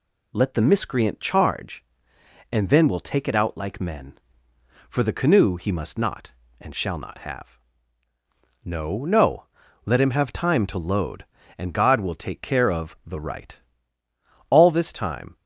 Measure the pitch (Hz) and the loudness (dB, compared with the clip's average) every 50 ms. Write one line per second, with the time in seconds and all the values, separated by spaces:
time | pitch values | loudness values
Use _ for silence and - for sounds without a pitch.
0 | _ _ _ _ _ _ - 104 127 - - 117 107 139 196 196 - - - 123 | _ _ _ _ _ _ 0 0 0 0 2 2 4 4 4 2 2 -4 -2 0
1 | 110 107 - _ - - - 190 185 117 76 - - - - - _ _ _ _ | 0 0 -2 _ -6 0 2 2 2 2 0 -4 -12 -16 -18 -20 _ _ _ _
2 | _ _ _ _ _ _ _ - - _ - 110 101 87 135 160 165 135 90 87 | _ _ _ _ _ _ _ -20 -14 _ -2 -2 2 4 4 4 6 4 2 -2
3 | _ - - 143 - 139 104 107 107 - - - 98 98 - - 92 87 78 73 | _ -2 -4 -2 -2 0 0 0 0 -2 -4 -6 -8 -8 -6 -6 -6 -6 -6 -8
4 | 67 67 - _ _ _ _ _ _ _ _ _ _ _ _ - - _ - 123 | -12 -16 -20 _ _ _ _ _ _ _ _ _ _ _ _ -20 -20 _ -2 -2
5 | 113 107 - - - 139 190 208 147 98 90 87 - 107 90 82 76 - - 113 | 0 0 -2 0 2 4 6 6 6 4 0 -2 -2 -2 -2 -2 -4 -6 -4 -4
6 | 117 101 - - - - _ _ _ _ _ _ - 78 73 - - 104 90 78 | -4 -4 -4 -8 -18 -20 _ _ _ _ _ _ -16 -12 -10 -6 -4 -4 -4 -6
7 | 60 50 - - - 71 67 - - _ _ _ _ _ _ _ _ _ _ _ | -8 -12 -16 -14 -12 -12 -12 -12 -14 _ _ _ _ _ _ _ _ _ _ _
8 | _ _ _ _ _ _ _ _ _ _ _ _ _ 90 85 80 78 78 90 117 | _ _ _ _ _ _ _ _ _ _ _ _ _ -6 -6 -4 -4 -4 -4 -4
9 | 139 165 202 226 165 90 62 - _ _ _ _ _ _ _ _ _ 101 117 123 | -2 0 2 4 4 2 0 -6 _ _ _ _ _ _ _ _ _ 0 2 2
10 | 135 135 123 147 143 127 - - - 175 170 131 101 95 - 95 80 85 95 101 | 2 0 0 0 -2 -2 -4 -4 -2 0 0 0 0 -2 -4 -6 -2 -2 0 0
11 | 90 62 50 - - _ _ _ _ - - - 90 90 78 107 107 123 135 120 | -2 -4 -6 -12 -18 _ _ _ _ -20 -12 -8 -8 -6 -2 0 2 2 2 2
12 | 98 90 82 - - 110 82 _ - - 135 127 123 107 87 82 82 78 - _ | 0 -6 -6 -6 -8 -8 -8 _ -6 -2 0 0 2 2 0 -2 -4 -8 -12 _
13 | _ 87 87 78 76 73 - - - - - _ _ _ _ _ _ _ _ _ | _ -10 -10 -8 -8 -8 -10 -10 -14 -20 -20 _ _ _ _ _ _ _ _ _
14 | _ _ _ _ _ _ _ _ _ _ 127 147 170 180 151 165 165 - - - | _ _ _ _ _ _ _ _ _ _ 8 8 8 8 6 2 -2 -2 -6 -6
15 | 110 85 71 55 50 - - _ _ | -4 -4 -6 -8 -12 -16 -18 _ _